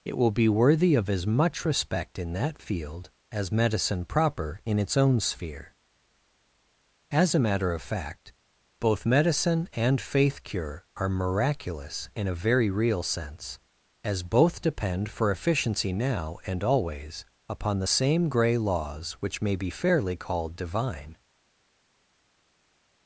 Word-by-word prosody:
It - - -6
will 120 -2 +4
be 110 +1 +4
worthy 150 +10 +5
of 105 -6 +1
as 95 -1 -1
much 150 +11 +1
respect 155 -4 -1
in 85 -2 -5
that 145 - -2
field 85 -2 -7 0.2
as 100 -5 -4
medicine 110 -4 +1
proper 110 - -1
in 105 -2 0
its 100 +5 0
own 135 -3 +5
sphere. 85 -7 -4 1.4
As 170 +3 +4
a - - +5
matter 100 -7 +1
of 80 - -6
fact - - -8 0.5
both 110 -3 +1
medicine 165 +6 +3
and 125 +4 +2
faith 140 0 +1
cure 80 -7 -7
are 95 - -1
miraculous 95 - -2
in 100 - -3
a 90 - -1
very 110 +5 +2
real 105 -2 0
sense, 80 -2 -5 0.5
as 95 -4 -2
both 160 - +4
depend 105 - -2
for 110 -2 0
efficiency 110 - 0
now 95 -7 -2
and 95 -1 -4
always 85 - -1 0.2
upon 105 -2 -2
the 95 +1 -1
same 155 - +3
grey 120 -2 +3
laws 80 -5 -3
which 100 +1 -6
may 100 -2 0
be 95 -1 -5
fairly 135 - +1
called 85 -2 -5
divine. 85 - -5
105 Hz, 140 wpm, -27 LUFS, 90-130 Hz, 1.4 s, worthy